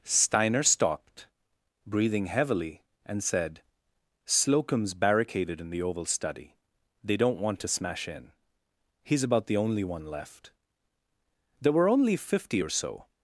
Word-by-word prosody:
Steiner 110 +6 +4
stopped, 150 - +2 0.6
breathing 105 -1 0
heavily, 85 - -2 0.2
and 105 -1 -6
said: 80 -5 -2 0.6
"Slocum's 140 -8 +2
barricaded 95 -3 0
in 85 - -12
the 85 +1 -5
Oval 90 -1 -5
Study. - - -4 0.5
They 105 - -1
don't 120 0 +2
want 105 -2 -3
to - - -6
smash - - -3
in. - - -13 0.7
He's 145 -3 0
about 120 -5 +1
the 105 - 0
only 105 0 0
one 85 -4 -8
left. 75 -1 -13 1.1
There 145 - +4
were 170 +5 +4
only 240 -3 +4
fifty 200 +3 -2
or - - -3
so. - - -3
105 Hz, 135 wpm, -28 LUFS, 90-135 Hz, 1.1 s, Steiner